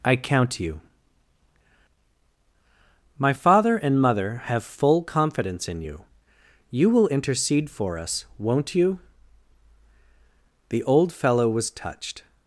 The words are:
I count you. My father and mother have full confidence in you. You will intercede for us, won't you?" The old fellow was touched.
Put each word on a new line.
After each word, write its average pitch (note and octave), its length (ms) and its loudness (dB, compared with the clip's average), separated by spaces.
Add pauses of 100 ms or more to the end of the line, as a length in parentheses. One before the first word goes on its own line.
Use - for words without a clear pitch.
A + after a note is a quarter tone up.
I C3 120 2
count B2+ 440 0
you. D#2+ 220 -8 (2250)
My C#3 160 2
father G#3+ 440 4
and C#3 240 2
mother A2+ 460 0
have A#2 180 -2
full D#3 380 2
confidence C#3+ 680 -4
in E2+ 140 -8
you. D#2 240 -10 (680)
You C#3+ 180 2
will A3+ 200 4
intercede C#3+ 640 -2
for F2+ 280 -4
us, - 280 -8 (120)
won't B2 380 -2
you?" F3+ 240 0 (1700)
The A#2 140 -2
old D#3 280 2
fellow A#2+ 360 2
was A2+ 220 -2
touched. - 540 -14 (220)